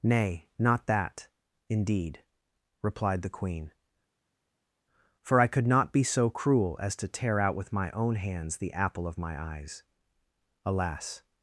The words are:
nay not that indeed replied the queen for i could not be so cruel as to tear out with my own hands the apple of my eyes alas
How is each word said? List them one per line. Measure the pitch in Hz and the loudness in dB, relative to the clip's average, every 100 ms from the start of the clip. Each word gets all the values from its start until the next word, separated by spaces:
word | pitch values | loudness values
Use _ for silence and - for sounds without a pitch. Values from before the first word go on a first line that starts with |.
nay | 113 120 101 85 _ - | 2 2 0 -4 _ 0
not | 120 120 - | 2 2 2
that | 107 90 - - _ _ _ _ | 0 0 -8 -20 _ _ _ _
indeed | 110 101 101 82 - _ _ _ _ _ _ | -2 2 0 -2 -8 _ _ _ _ _ _
replied | 107 - 101 95 | -6 -2 -2 -2
the | 92 | -4
queen | - 95 82 78 _ _ _ _ _ _ _ _ _ _ _ _ _ _ _ | -6 -6 -6 -10 _ _ _ _ _ _ _ _ _ _ _ _ _ _ _
for | - 127 | 2 4
i | 120 | 6
could | 139 120 | 4 4
not | 127 - | 4 4
be | 139 | 2
so | 131 - 117 | 2 2 2
cruel | - 143 135 92 76 | 2 4 4 4 -2
as | 98 - | -6 -4
to | 95 | -8
tear | - 123 104 | -4 0 2
out | 98 95 | 2 0
with | 95 | -4
my | 101 92 | -2 -2
own | 107 117 110 | -2 -2 0
hands | 98 90 80 - | -4 -4 -6 -6
the | 92 | -6
apple | 90 95 - 87 | -2 -2 -2 -6
of | 80 | -4
my | 85 73 | -6 -6
eyes | 80 76 73 - _ _ _ _ _ _ _ _ 98 | -8 -10 -12 -16 _ _ _ _ _ _ _ _ -2
alas | 95 90 78 - - _ _ | 0 0 -4 -10 -14 _ _